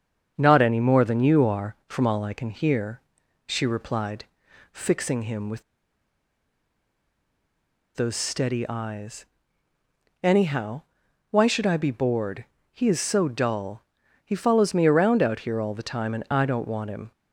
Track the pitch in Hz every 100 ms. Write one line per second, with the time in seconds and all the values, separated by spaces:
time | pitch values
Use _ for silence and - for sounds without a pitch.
0 | _ _ _ - 147 147 117 117 123 131
1 | 117 117 131 156 120 101 101 - _ -
2 | 117 107 104 101 117 104 156 127 104 117
3 | _ _ _ _ - - 127 113 - 117
4 | 104 107 - _ _ - _ - - 170
5 | - 127 110 110 104 113 _ _ _ _
6 | _ _ _ _ _ _ _ _ _ _
7 | _ _ _ _ _ _ _ _ _ -
8 | 120 - - - 127 123 117 117 110 107
9 | 104 - _ _ _ _ _ _ _ _
10 | _ _ 180 196 180 139 107 135 _ _
11 | _ _ _ 208 226 - 208 165 151 120
12 | 127 120 104 110 - _ _ - 247 160
13 | - 208 160 117 120 107 98 104 _ _
14 | _ _ _ 196 240 226 202 180 160 151
15 | 202 233 123 110 120 113 107 107 - 123
16 | 110 113 - 139 135 123 113 110 107 104
17 | 110 _ _